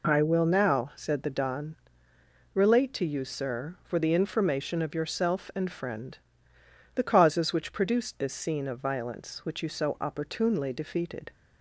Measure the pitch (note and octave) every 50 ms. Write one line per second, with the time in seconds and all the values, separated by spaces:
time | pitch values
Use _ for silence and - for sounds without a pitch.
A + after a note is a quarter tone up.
0 | - E3 D3 D3 D3+ D#3 E3 E3 E3 E3 F3 G3 G#3 F#3 C#3+ C3 A#2+ C#3+ - -
1 | - - D3+ C#3 - D3+ C3+ C#3+ C3+ C3 B2+ C#3+ D3 D#3 D#3 _ _ - _ _
2 | _ _ _ _ _ _ _ _ _ _ _ G3 G3 G#3 A3+ B3 C#4 C4 - -
3 | F#3 D#3 D3 C#3 C3 - - - C3+ C3+ B2 A#2 C3+ D#3+ F3+ _ _ - F3 E3+
4 | D#3 D#3+ E3 F3 G3 G3+ - A#3 G3+ F3 C#3 C#3 - - F3 E3 E3 D3+ E3+ D#3+
5 | D#3+ - - - F#3 F3 F3+ F#3 - - - F#3+ F#3 F3+ - - - B2 A2+ A2
6 | B2 C3+ - - _ _ _ _ _ _ _ - - - - - - _ _ -
7 | B3 - - G3 E3+ D#3 - E3+ E3 - - D#3+ - - - - G3 F3+ A#3 B3
8 | A3+ - - _ D3+ C3 - - - E3+ D#3 D3 C#3 C3+ B2 B2 C#3 C3+ C3+ B2+
9 | A#2 A#2+ A2+ - - - - - - D#3+ - - E3 D#3 - - D#3 D3 - -
10 | - D3 - - D3 - - - A3 A#3 A3 D#3+ C#3 C3+ B2 - D#3 - - E3+
11 | E3+ - - - - - - _ _ _ _ _